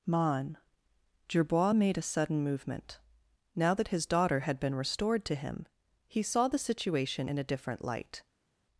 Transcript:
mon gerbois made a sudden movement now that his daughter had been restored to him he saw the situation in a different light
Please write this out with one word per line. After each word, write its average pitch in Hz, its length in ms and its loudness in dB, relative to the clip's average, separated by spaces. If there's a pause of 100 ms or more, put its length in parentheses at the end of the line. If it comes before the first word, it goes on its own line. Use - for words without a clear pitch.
mon 156 500 0 (720)
gerbois 170 440 4
made 202 260 4
a - 40 -2
sudden 151 400 0
movement - 580 -6 (540)
now 170 200 2
that 202 140 0
his 165 180 -2
daughter 170 340 2
had 135 180 -2
been 139 160 -2
restored 208 520 -2
to 160 80 -2
him 143 320 -6 (420)
he 214 140 -2
saw 247 260 2
the 277 100 0
situation 143 720 -2
in 143 140 -2
a 139 40 -4
different 135 400 -6
light - 380 -8 (580)